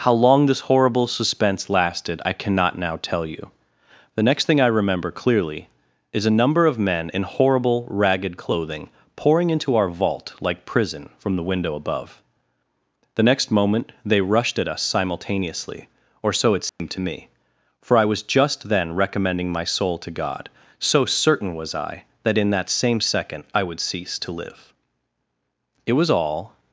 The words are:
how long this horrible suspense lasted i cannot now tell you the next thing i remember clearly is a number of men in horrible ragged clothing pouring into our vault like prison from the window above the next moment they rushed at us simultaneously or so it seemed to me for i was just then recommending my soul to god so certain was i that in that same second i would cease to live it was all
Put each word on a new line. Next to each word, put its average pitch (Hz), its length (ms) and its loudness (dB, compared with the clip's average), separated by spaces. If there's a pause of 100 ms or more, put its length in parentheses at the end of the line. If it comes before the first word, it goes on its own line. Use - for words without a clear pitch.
how 123 120 2
long 131 340 6
this 135 140 0
horrible 127 440 2
suspense 104 640 -2
lasted 87 560 -2
i 92 80 0
cannot 92 420 0
now 85 280 -6
tell 85 200 -4
you 78 280 -10 (640)
the 110 80 2
next 131 220 2
thing 151 140 4
i 117 200 4
remember 92 320 0
clearly 82 580 0 (420)
is 107 140 -4
a 110 120 4
number 151 280 4
of 131 140 0
men 87 320 -2
in 98 120 -4
horrible 123 680 2
ragged 95 460 0
clothing 78 540 -4 (260)
pouring 165 340 2
into 147 240 0
our 104 140 4
vault 85 500 -2
like 87 260 -4
prison 80 440 -2 (100)
from 98 160 -4
the 87 80 -2
window 87 320 -2
above 73 460 -6 (920)
the 110 100 2
next 131 260 2
moment 104 400 2 (140)
they 101 160 2
rushed 107 360 0
at 87 120 -2
us 78 140 -6
simultaneously 95 1040 -4 (340)
or 107 80 0
so 107 240 2
it 90 80 -2
seemed - 280 -10
to 95 100 -8
me 85 280 -6 (520)
for - 160 2
i 110 80 6
was 107 180 0
just 131 460 0
then 87 260 0
recommending 92 560 0
my 85 140 -4
soul 87 340 -2
to 85 140 -12
god 73 360 -6 (300)
so 139 260 2
certain 104 520 0
was 80 180 -8
i 78 300 -8 (180)
that 107 140 2
in 101 140 2
that 92 180 -2
same 117 320 0
second 82 420 -4 (100)
i 101 120 0
would 85 160 -8
cease - 380 -8
to - 120 -8
live 85 420 -10 (1120)
it 123 140 2
was 165 100 2
all 85 460 0 (180)